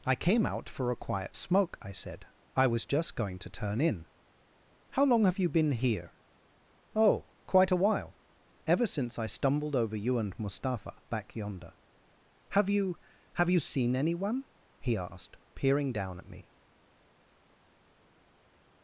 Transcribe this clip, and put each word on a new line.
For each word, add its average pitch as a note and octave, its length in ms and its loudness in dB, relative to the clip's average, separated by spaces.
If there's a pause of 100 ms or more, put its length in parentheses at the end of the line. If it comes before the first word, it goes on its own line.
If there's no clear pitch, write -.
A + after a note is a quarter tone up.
I C3 100 2
came G3 300 2
out F#2+ 260 -4
for B2 220 -2
a - 140 -6
quiet G2 300 -4
smoke," - 480 0
I G2+ 100 -10
said." E2+ 360 -8 (280)
I C3 120 4
was A#2 180 0
just - 320 -2
going F#2+ 220 -4
to - 100 -10
turn G#2+ 320 -2
in."" G#2 260 -2 (840)
How C#4 140 2
long A#3 200 4
have F#3 140 2
you F3+ 100 2
been D#3 220 2
here?"" A2 480 -2 (760)
Oh, G3 360 2 (160)
quite F#3 240 4
a F3+ 120 2
while. C#3 340 0 (500)
Ever F#3 200 2
since B2 300 -2
I A2+ 100 -2
stumbled D3 480 0
over A2+ 220 0
you A#2+ 220 0
and G#2 180 -2
Mustafa A2 720 -6
back A2 260 -6
yonder."" G2+ 420 -8 (760)
Have G3 180 2
you, G3+ 280 0 (380)
have E3 140 2
you F3+ 100 6
seen B2+ 380 0
anyone?" F3 480 -2 (340)
he A#2 180 0
asked, F#2 400 -8 (160)
peering C#3 380 0
down F#2+ 280 -4
at F2+ 100 -14
me. F2+ 260 -16 (2250)